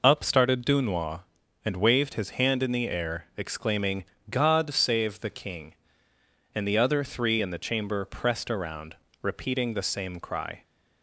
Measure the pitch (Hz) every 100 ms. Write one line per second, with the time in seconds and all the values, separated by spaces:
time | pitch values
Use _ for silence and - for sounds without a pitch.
0 | 131 151 - 131 123 127 120 143 123 90
1 | 80 82 - _ _ _ 110 92 107 127
2 | 143 - 101 - 131 131 127 123 120 87
3 | 82 82 - - 98 - 110 104 101 98
4 | 90 _ - 127 151 160 151 - - 117
5 | 110 98 107 - 101 87 76 _ _ _
6 | _ _ _ _ _ 110 101 104 127 147
7 | 139 - 117 113 95 87 - 113 104 101
8 | 98 - 120 117 - 107 82 78 78 -
9 | _ _ 98 - - 127 120 104 - -
10 | 92 90 - 82 78 80 _ _ _ _